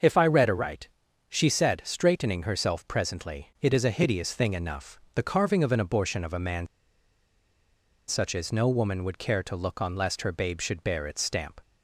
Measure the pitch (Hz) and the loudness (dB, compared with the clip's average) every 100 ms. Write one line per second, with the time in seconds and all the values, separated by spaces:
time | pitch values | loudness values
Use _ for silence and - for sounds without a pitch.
0 | 160 185 165 151 117 98 143 - - _ | 6 6 6 6 6 2 -2 -8 -16 _
1 | _ _ _ - 156 - 156 90 - - | _ _ _ 2 2 4 2 0 -4 2
2 | 175 180 123 90 82 95 101 85 - 117 | 2 2 -2 -2 -2 -2 -2 -2 -4 -4
3 | 92 87 87 73 - _ 139 131 117 101 | -2 -6 -10 -12 -14 _ 0 2 2 0
4 | 165 92 82 - 110 90 85 69 - - | 0 0 -4 -2 -2 0 -4 -8 -12 -20
5 | - - - 190 202 202 139 117 95 113 | -8 -6 -2 0 2 2 2 2 2 0
6 | 92 101 85 87 90 87 87 _ _ _ | 0 -4 -4 -4 -4 -4 -6 _ _ _
7 | _ _ _ _ _ _ _ _ _ _ | _ _ _ _ _ _ _ _ _ _
8 | - - 95 95 80 110 123 123 104 95 | -6 -4 -2 -2 -2 0 2 2 0 0
9 | 92 87 - 101 - 90 92 - 92 95 | -4 -4 -2 -2 -2 -4 -4 -2 -4 0
10 | 95 - - 87 92 85 - 90 - 82 | -2 -2 -4 -2 -4 -4 -4 -4 -2 -2
11 | 73 - - 95 73 - _ _ | -4 -6 -4 -4 -6 -14 _ _